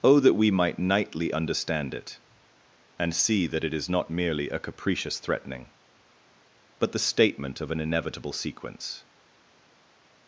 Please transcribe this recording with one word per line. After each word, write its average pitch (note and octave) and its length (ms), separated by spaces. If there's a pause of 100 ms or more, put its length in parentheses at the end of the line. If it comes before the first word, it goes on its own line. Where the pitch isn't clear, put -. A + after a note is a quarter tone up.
Oh, C#3+ 160
that C3 140
we G#2+ 160
might F2+ 300
nightly F#2 520
understand D#2 600
it, - 260 (800)
and E2+ 160
see G2 340
that D#2 160
it D2+ 100
is D2+ 160
not F2+ 200
merely D#2+ 400
a D#2 100
capricious - 600
threatening, C2 480 (1120)
but G#2+ 120
the A2 80
statement C#2 640
of D2 100
an D#2+ 80
inevitable D#2 540
sequence. - 680 (1200)